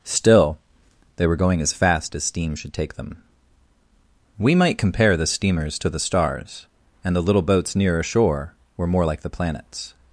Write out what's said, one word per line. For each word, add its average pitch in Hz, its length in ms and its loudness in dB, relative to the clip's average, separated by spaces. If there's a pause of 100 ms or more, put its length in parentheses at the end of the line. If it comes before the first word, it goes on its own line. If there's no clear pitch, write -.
Still 92 560 4 (580)
they 87 100 2
were 85 80 2
going 90 260 2
as 76 120 -2
fast 87 420 0
as 76 80 -6
steam 80 320 -4
should - 180 -14
take 78 220 -6
them. - 260 -14 (1160)
We 127 160 2
might 180 240 2
compare 98 360 2
the 80 120 -2
steamers 80 520 -2
to 85 100 -2
the 80 100 -6
stars, - 680 -4 (380)
and 90 120 -2
the 87 60 0
little 98 220 2
boats 92 320 0
nearer 92 260 0
shore 80 540 0 (200)
were 90 120 -4
more 90 180 2
like 78 200 -2
the - 60 -8
planets. - 680 -8 (180)